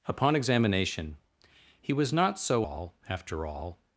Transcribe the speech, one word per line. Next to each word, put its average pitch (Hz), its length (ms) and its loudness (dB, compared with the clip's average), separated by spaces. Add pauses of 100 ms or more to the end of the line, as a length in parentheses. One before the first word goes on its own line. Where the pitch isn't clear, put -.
Upon 143 280 2
examination, 101 800 2 (640)
he - 120 -4
was 139 200 2
not 185 260 2
so 117 280 0
all, 82 320 -6 (140)
after 80 380 -4
all. 78 320 -8 (180)